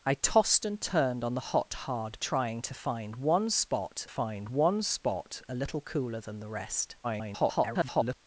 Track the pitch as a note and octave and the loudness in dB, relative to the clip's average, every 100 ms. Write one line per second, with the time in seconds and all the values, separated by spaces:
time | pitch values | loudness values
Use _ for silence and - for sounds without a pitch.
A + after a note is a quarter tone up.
0 | - C#3 - A3+ G#3 - G#3 G#3 - F3 | 0 2 6 6 6 2 0 -4 0 2
1 | C3 B2 A#2+ B2 - - - - - A#2+ | 2 2 -2 -2 2 0 0 -8 -4 -4
2 | A2 - - C#3+ A#2+ A#2 - - - A#2 | -4 -6 -2 0 0 -4 -6 -4 -4 -4
3 | G#2+ A#2 C#3 F3+ A3 - - A#2 F#2 - | -6 -2 2 4 4 0 0 -2 -2 -8
4 | - - A2+ G#2 G#2 C3 D#3+ G#3 G3+ - | -8 -4 -2 -4 -2 4 4 4 -2 0
5 | B2 F#2 - - - B2+ C3+ D#3 - D3 | 0 -2 -6 -14 -6 -4 -4 -4 -2 -2
6 | B2 A2+ G#2+ G#2+ G#2+ G#2+ G#2 - - - | -2 -4 -6 -10 -8 -8 -4 -6 -6 -6
7 | A#2+ G#2+ A2 G2+ C#3 - - - E3 D#3+ | -4 -2 -4 0 2 2 0 2 0 2
8 | A#2+ - | 0 -2